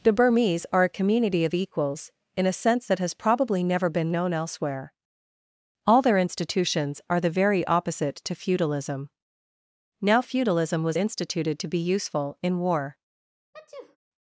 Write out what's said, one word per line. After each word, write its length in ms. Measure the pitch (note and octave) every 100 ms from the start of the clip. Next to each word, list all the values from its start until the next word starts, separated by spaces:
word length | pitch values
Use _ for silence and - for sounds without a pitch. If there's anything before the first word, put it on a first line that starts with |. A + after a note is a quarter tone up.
The 100 | A3+
Burmese 520 | G#3 B3 A#3 A3+ E3+ -
are 120 | F#3
a 40 | F3+
community 560 | - G3 A3+ A3 F3
of 80 | D#3+
equals, 580 | F3 F#3+ - C#3+ D3 - _ _
in 120 | - F#3
a 60 |
sense 340 | F#3 A#3 A#3+ -
that 100 | F3+
has 160 | F3+
probably 500 | - A3 A#3 B3+ F#3
never 240 | F3+ F3+ F3+
been 240 | E3 D#3+
known 220 | E3+ F3+
elsewhere. 600 | E3 E3 - D3+ C3+ C#3+ _ _ _ _ _ _ _ _ _
All 160 | - A#3+
their 160 | C4 G3
institutions 840 | F3+ - - F#3+ F3+ E3+ C#3+ C#3+ _
are 140 | F3
the 80 | E3+
very 360 | E3+ G3+ G3 -
opposite 480 | E3+ F3 - D3 -
to 100 | -
feudalism. 760 | F3 - F3+ D#3+ D3 - C3+ C#3 _ _ _ _ _ _ _ _ _
Now, 220 | G3 A3+
feudalism 600 | - B3+ A#3+ E3+ E3 E3
was 160 | E3
instituted 640 | D#3+ G#3 - E3+ E3+ D#3 D3+
to 80 | D#3+
be 120 | F3
useful 580 | E3+ G3 - D3+ C#3+ -
in 160 | F3+ F3+
war. 380 | F3+ D#3+ C#3 - _ _ _ _ _ - _ - - _ _ _